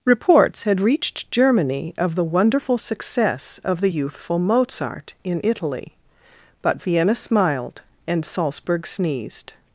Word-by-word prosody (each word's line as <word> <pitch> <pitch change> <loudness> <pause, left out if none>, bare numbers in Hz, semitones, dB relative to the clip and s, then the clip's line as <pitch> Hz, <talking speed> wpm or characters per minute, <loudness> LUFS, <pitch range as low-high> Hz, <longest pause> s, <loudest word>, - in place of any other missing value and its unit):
Reports 255 +7 +5
had 200 -3 +1
reached 275 - 0
Germany 170 - +2
of 170 -1 -1
the 180 - +1
wonderful 225 +10 +2
success 220 - -2
of 185 -1 -1
the 195 - +3
youthful 155 +1 -4
Mozart 240 +8 -1
in 175 -2 -3
Italy, 175 - -3 0.7
but - - -1
Vienna 175 +4 +2
smiled 185 - 0 0.3
and 170 -2 -1
Salzburg 170 +1 -2
sneezed. 150 - -4
185 Hz, 125 wpm, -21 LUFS, 165-225 Hz, 0.7 s, Reports